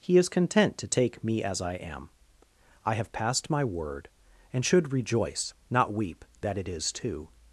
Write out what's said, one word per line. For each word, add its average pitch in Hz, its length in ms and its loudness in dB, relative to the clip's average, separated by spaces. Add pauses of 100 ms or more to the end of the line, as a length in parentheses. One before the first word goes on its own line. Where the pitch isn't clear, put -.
He 180 160 4
is 180 120 6
content 180 500 4
to - 80 -8
take - 360 0
me 110 200 0
as 95 180 -4
I 90 140 -4
am. 73 340 -10 (760)
I 110 120 0
have 107 160 -4
passed 117 400 -2
my 147 120 0
word, 78 460 -6 (420)
and 127 140 -2
should 175 260 4
rejoice, 113 640 -2 (160)
not 123 240 2
weep, 104 320 -4 (160)
that 101 160 -2
it 98 120 -6
is 82 240 -6
too. 80 360 -6 (240)